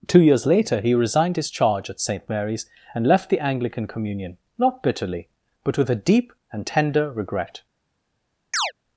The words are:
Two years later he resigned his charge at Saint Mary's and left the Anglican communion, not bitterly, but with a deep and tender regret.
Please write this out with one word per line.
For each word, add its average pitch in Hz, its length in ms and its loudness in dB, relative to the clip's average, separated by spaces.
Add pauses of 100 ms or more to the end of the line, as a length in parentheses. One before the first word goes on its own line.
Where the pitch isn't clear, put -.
Two 175 160 8
years 135 240 4
later 147 340 2
he 120 140 2
resigned 151 400 0
his 156 160 -6
charge 104 360 0
at - 120 -14
Saint - 280 -6
Mary's 107 380 -4 (300)
and 117 100 -2
left 170 240 2
the - 120 0
Anglican 123 440 -2
communion, 101 520 -6 (200)
not 254 240 0
bitterly, 90 460 -2 (380)
but 131 120 -2
with 135 120 0
a 113 140 -2
deep 240 280 2 (200)
and 107 160 -8
tender 151 480 0
regret. 101 480 -6 (1400)